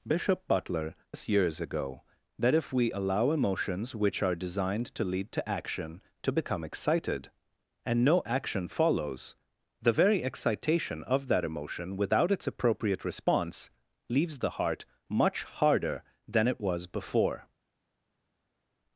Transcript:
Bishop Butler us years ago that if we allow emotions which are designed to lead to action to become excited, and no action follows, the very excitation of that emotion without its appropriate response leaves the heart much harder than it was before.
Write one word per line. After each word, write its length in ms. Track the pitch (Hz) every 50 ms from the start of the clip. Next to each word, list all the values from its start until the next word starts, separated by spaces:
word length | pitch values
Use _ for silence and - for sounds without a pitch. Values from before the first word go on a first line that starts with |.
| _
Bishop 420 | 113 147 175 - - 185 - _
Butler 480 | - 101 92 - - 90 80 78 80 - _ _ _
us 180 | - - - -
years 320 | 104 101 92 85 78 78
ago 400 | 82 76 - 78 71 67 65 65 _ _ _ _ _ _ _ -
that 160 | 113 123 143
if 180 | 160 - -
we 180 | 135 127 120 110
allow 420 | - 101 98 95 95 104 117 139
emotions 640 | 160 151 123 101 95 - - - 90 92 110 - -
which 280 | 107 104 101 - -
are 120 | 107 92 90
designed 520 | 85 92 90 85 98 92 92 101 110 120 - _
to 100 | - 104
lead 260 | 92 92 92 98 -
to 140 | - - -
action 560 | - 104 90 - - - - 82 80 82 95 _ _ _ _
to 100 | - -
become 320 | 139 160 - - 107 85 80
excited, 640 | 76 - - - 151 160 170 - - 76 69 67 - _ _ _ _ _ _ _ _ _ _ _
and 180 | 123 120 120
no 200 | 123 139 165 185 -
action 420 | - 120 135 - - - 101 90
follows, 680 | 95 - - 160 170 135 85 76 73 67 65 - - - _ _ _ _ _ _ _ _ _
the 100 | - 120
very 320 | 107 131 175 202 220 165 104
excitation 760 | 131 - - - 123 110 - - - 165 165 - - 82 78
of 240 | - - 127 139 139
that 180 | 127 110 92 85
emotion 520 | 80 80 76 73 76 - - 87 90 98
without 340 | 95 101 92 107 113 151 180
its 160 | 101 - -
appropriate 580 | 131 - - - 120 107 - - 104 98 - -
response 640 | 92 - - _ - 165 110 85 85 - - - - _ _ _ _ _ _ _ -
leaves 300 | 120 135 170 165 151 123
the 180 | - 90 -
heart 300 | - 90 85 82 - - _ _ _ _
much 360 | _ 107 110 143 190 - -
harder 600 | - - - - 151 151 139 101 82 80 71 67 - _ _ _ _
than 200 | - 104 113 110
it 120 | 120 123 -
was 280 | 104 95 87 87 90
before. 600 | - - 101 - - - 117 104 85 65 - - _ _ _ _ _ _ _ _ _ _ _ _ _ _ _ _ _ _ _ _ _ _ _ _ _ _ _ _ _ _